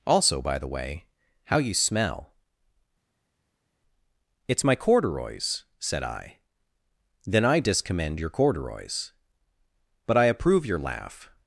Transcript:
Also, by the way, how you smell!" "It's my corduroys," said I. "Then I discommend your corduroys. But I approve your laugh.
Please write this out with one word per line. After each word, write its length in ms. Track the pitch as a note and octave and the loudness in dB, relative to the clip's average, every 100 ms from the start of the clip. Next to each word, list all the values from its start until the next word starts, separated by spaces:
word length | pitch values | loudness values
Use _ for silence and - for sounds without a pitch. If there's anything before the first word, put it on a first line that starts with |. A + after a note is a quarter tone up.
Also, 360 | - F#3 - C#2 | 2 2 4 0
by 160 | C2+ C2+ | -2 -4
the 100 | C2 | -4
way, 380 | C2+ C2 D#2 _ _ _ _ | -6 -6 -10 _ _ _ _
how 120 | - D#3 | 0 0
you 160 | B2+ | 2
smell!" 580 | F#2 - A2 G2+ - - _ _ _ _ _ _ _ _ _ _ _ _ _ _ _ _ _ _ _ _ _ - | 0 0 0 -2 -4 -14 _ _ _ _ _ _ _ _ _ _ _ _ _ _ _ _ _ _ _ _ _ -4
"It's 160 | B2 | 0
my 140 | C#3+ C3 | 2 2
corduroys," 880 | - A#3+ B2+ C#2+ - A2 - - _ _ | 4 4 2 -4 -8 -8 -6 -8 _ _
said 240 | - D2 | -6 -4
I. 380 | B1 G#1+ G1+ _ _ _ _ _ _ _ _ _ | -4 -8 -14 _ _ _ _ _ _ _ _ _
"Then 180 | - G#2+ | 0 2
I 160 | A#2+ D#3+ | 4 2
discommend 600 | B2 F#2 - F2+ D#2 D#2 | 2 -2 -2 -2 -2 -4
your 120 | D#2+ | -4
corduroys. 840 | - C#3+ E2+ B1 G#1+ G1+ - - _ _ _ _ _ _ _ _ _ | 2 2 2 -6 -10 -10 -10 -10 _ _ _ _ _ _ _ _ _
But 120 | - A#2 | 0 4
I 80 | |
approve 400 | A#2+ A#2 E3+ F#3+ | 4 4 2 2
your 140 | D3 E2+ | 2 -4
laugh. 500 | C2+ A1+ G1+ - - _ | -4 -8 -12 -18 -20 _